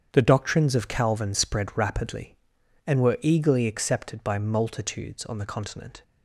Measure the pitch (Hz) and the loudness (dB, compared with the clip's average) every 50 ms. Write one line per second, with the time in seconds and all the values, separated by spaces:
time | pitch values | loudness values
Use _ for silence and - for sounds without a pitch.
0 | _ _ - 143 120 - 135 160 - - - 165 156 139 123 123 107 - - - | _ _ 2 4 6 6 4 4 4 0 0 2 2 2 2 0 -2 -2 -2 0
1 | 120 110 110 113 110 98 98 - - - - 107 101 - - - 107 101 - - | 0 0 0 0 -2 -2 -2 -2 -2 -2 -2 -4 -4 -2 -2 -2 -2 0 0 -4
2 | 113 - - - - - _ _ _ _ _ _ _ _ _ _ _ - 143 131 | -4 -4 -8 -12 -12 -14 _ _ _ _ _ _ _ _ _ _ _ 0 2 4
3 | 123 120 110 - - 156 165 165 147 160 135 127 117 110 107 - - - 131 - | 4 4 2 2 2 2 2 4 4 4 4 4 2 0 -2 -4 -2 -2 -2 -2
4 | - - - 110 _ 110 101 101 104 107 110 110 113 113 - - 101 - - - | -2 -10 -14 -8 _ -4 -2 -2 -2 0 0 0 0 0 -4 -8 -8 -8 -8 -8
5 | - - 104 - - - 117 104 101 - - 110 104 - - - - 120 - - | -10 -10 -12 -12 -12 -10 -8 -8 -8 -6 -6 -8 -8 -8 -10 -14 -16 -16 -18 -20
6 | _ _ _ _ | _ _ _ _